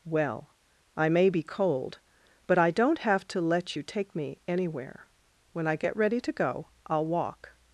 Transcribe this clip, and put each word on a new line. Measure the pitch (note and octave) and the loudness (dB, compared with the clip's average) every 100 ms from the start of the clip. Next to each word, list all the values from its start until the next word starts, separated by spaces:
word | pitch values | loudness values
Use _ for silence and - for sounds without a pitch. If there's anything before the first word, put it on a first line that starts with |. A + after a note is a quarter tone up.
"Well, | E3 D#3 C#3+ A2 - _ _ _ _ - | 0 0 0 -4 -10 _ _ _ _ 0
I | D#3+ | 2
may | E3+ F#3+ | 6 6
be | F3 | 4
cold; | - - F#3+ C3 - - _ _ _ _ - | -4 -2 0 0 -4 -12 _ _ _ _ 2
but | F3 | 4
I | E3+ | 4
don't | E3+ B3 E4 | 4 2 2
have | A3+ G3 - | 2 0 0
to | F#3+ | -2
let | E3 F3 F3 D3+ | 0 0 -2 -10
you | |
take | C#3 G#3+ G3 E3+ | -6 -6 -6 -6
me | C#3 C#3 - | -8 -10 -6
anywhere. | F3+ F3 D3+ B2+ - - _ _ _ _ | -4 -2 -6 -10 -16 -20 _ _ _ _
When | E3+ D#3+ | -4 -2
I | D#3 | 0
get | - G#3+ | -2 0
ready | G#3+ A#3+ | 0 0
to | - | -4
go, | - D3+ C3 D3+ _ - | -2 -2 -2 -10 _ -2
I'll | D#3 D#3+ | -2 0
walk. | E3+ B2 - - _ _ | -2 -2 -8 -20 _ _